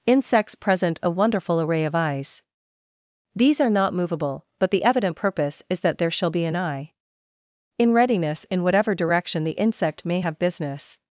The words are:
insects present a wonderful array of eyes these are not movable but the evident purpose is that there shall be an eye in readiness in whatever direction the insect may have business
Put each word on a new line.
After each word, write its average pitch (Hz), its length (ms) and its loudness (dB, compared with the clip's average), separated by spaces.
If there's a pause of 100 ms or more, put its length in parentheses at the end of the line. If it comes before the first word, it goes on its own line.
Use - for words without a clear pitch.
insects 247 500 2
present 185 480 0
a 175 80 0
wonderful 185 500 0
array 160 240 0
of 151 80 -4
eyes 147 480 -4 (920)
these 277 260 4
are 262 80 4
not 196 240 2
movable 160 520 -4 (140)
but 185 120 2
the 185 120 0
evident 214 340 2
purpose 156 540 -2
is 185 120 -2
that - 180 0
there 165 120 0
shall 170 200 0
be 170 140 0
an 165 120 -2
eye 151 360 -6 (880)
in 233 140 4
readiness 208 560 2
in 180 140 -2
whatever 196 320 2
direction 170 480 -2
the 160 80 -2
insect 190 540 -2
may 175 160 -2
have 170 200 -4
business 156 580 -4 (220)